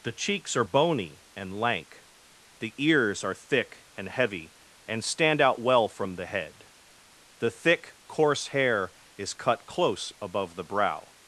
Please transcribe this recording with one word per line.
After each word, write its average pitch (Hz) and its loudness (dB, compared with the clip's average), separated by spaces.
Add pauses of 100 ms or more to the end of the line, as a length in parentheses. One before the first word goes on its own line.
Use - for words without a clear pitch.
The 120 -6
cheeks - -4
are 123 2
bony 120 0 (100)
and 98 -8
lank; 107 -4 (560)
the 113 -6
ears 131 2
are 98 -2
thick - -2
and 95 -10
heavy, 92 -2 (340)
and 110 -4
stand 156 2
out 131 4
well 117 4
from 95 -6
the 87 -8
head; 85 -8 (760)
the 117 0
thick, - 0 (100)
coarse 147 2
hair 117 0 (240)
is - -8
cut - -2
close - -2
above 95 -6
the 90 -10
brow. 85 -2 (120)